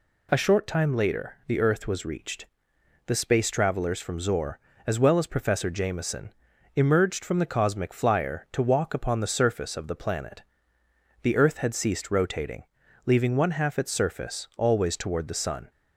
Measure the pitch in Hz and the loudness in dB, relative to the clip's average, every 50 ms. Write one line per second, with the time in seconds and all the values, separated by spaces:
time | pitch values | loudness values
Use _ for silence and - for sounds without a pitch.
0 | _ _ _ _ _ _ 143 135 - - 196 208 - - - 160 156 147 131 117 | _ _ _ _ _ _ 0 2 4 4 4 4 4 0 0 0 2 2 2 2
1 | 107 92 69 - 50 - - _ _ - 117 - - 110 107 - - - 98 92 | 2 2 0 -2 -6 -10 -16 _ _ -2 0 2 4 2 2 0 -2 -4 -4 -4
2 | - 82 76 - _ - - - - _ _ _ _ _ _ _ _ _ _ _ | -4 -8 -8 -8 _ -12 -12 -12 -14 _ _ _ _ _ _ _ _ _ _ _
3 | _ - 120 - - _ 120 113 113 - - - 104 98 92 98 90 85 92 - | _ -4 -2 -2 4 _ 4 4 4 0 0 0 0 2 2 0 -2 -2 -2 -4
4 | - - 87 82 87 101 98 85 76 69 - _ _ _ _ _ _ - 113 113 | -6 -8 -6 -4 0 0 0 0 0 -4 -10 _ _ _ _ _ _ -4 0 4
5 | 127 139 165 175 156 - - 135 - - 101 - - 92 87 98 95 95 90 85 | 4 4 4 4 0 -2 -6 -4 -2 0 -2 0 -2 -4 -2 -2 -4 -4 -4 -6
6 | 82 - - 69 53 - _ _ _ _ _ _ _ _ _ 143 139 139 151 165 | -8 -8 -10 -10 -12 -16 _ _ _ _ _ _ _ _ _ 0 4 4 4 4
7 | 190 190 - - - - 180 175 175 - - 120 107 104 104 104 87 - - - | 4 2 -2 -10 -6 -2 -2 -2 -2 0 0 0 0 0 0 -2 -6 -6 -6 0
8 | - 120 107 95 73 67 73 85 - _ - - 123 117 127 143 165 - - 139 | 2 2 2 2 0 -4 -6 -10 -12 _ -4 -2 2 2 2 0 0 -4 -6 -4
9 | - 131 117 113 107 - - - 127 117 - - 69 - - - 80 76 87 - | -2 -2 0 0 -2 -2 2 2 2 2 2 -2 -10 -8 -8 -10 -8 -8 -10 -6
10 | - - 92 76 65 - - - _ _ _ _ _ _ _ _ _ _ _ _ | -4 -6 -6 -6 -8 -12 -16 -20 _ _ _ _ _ _ _ _ _ _ _ _
11 | _ _ _ _ - 120 - - 139 156 - - - 120 120 - - 113 90 - | _ _ _ _ -2 0 4 4 4 4 4 0 -4 -4 -4 -2 -2 -2 -2 -2
12 | - - 98 98 92 - - 82 73 69 58 - - _ _ _ _ _ _ _ | -4 0 2 2 2 0 -2 -6 -6 -6 -8 -14 -16 _ _ _ _ _ _ _
13 | _ - 127 120 123 120 123 131 156 180 160 147 151 147 - - 135 - - - | _ 2 2 4 4 2 2 2 2 0 0 -2 -2 -2 -2 -4 -4 -4 0 0
14 | 104 85 - - 64 - - - - _ _ - 113 117 117 104 95 87 - - | 0 0 0 -6 -10 -10 -10 -12 -12 _ _ 0 2 2 4 4 2 0 0 -4
15 | - 95 87 82 82 73 82 - - 87 73 62 - - _ _ _ _ _ | -4 -4 -2 -4 -4 -4 -6 -4 -4 -4 -6 -6 -10 -18 _ _ _ _ _